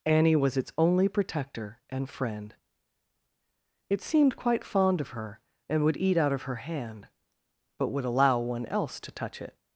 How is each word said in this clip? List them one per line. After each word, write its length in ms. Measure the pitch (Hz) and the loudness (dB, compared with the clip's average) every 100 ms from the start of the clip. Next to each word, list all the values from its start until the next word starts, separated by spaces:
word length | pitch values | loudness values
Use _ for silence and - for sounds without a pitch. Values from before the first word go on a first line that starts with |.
Annie 300 | - 156 160 | 4 4 6
was 220 | 156 135 135 | 4 4 0
its 160 | - - | -2 0
only 300 | 165 180 196 | 2 4 2
protector 720 | 202 196 156 131 - 104 113 _ | 0 -2 -4 -6 -8 -10 -12 _
and 200 | 131 135 | -6 -6
friend. 460 | - 123 107 107 - _ _ _ _ _ _ _ _ _ _ _ _ _ | -4 -4 -4 -10 -16 _ _ _ _ _ _ _ _ _ _ _ _ _
It 120 | 196 | -4
seemed 340 | - 311 285 | 2 4 4
quite 280 | - 240 240 | 2 -2 -2
fond 380 | - - 190 180 | 0 2 4 2
of 80 | 139 | -2
her, 320 | 117 110 104 _ _ - | -6 -8 -12 _ _ -4
and 140 | 156 | 2
would 140 | 151 - | 2 2
eat 200 | 190 170 | 2 2
out 160 | 147 | 2
of 100 | 135 | 0
her 120 | - | -4
hand, 520 | 120 127 160 117 110 - _ _ _ _ _ _ _ | -8 -6 -6 -6 -10 -18 _ _ _ _ _ _ _
but 120 | 131 | -4
would 160 | 135 | -2
allow 340 | 123 123 139 120 | -2 2 2 2
one 260 | 120 120 | -2 -6
else 340 | - 214 147 - | -4 -4 -4 -8
to 120 | - | -14
touch 300 | - 113 - | -10 -10 -8
it. 140 | - _ _ | -14 _ _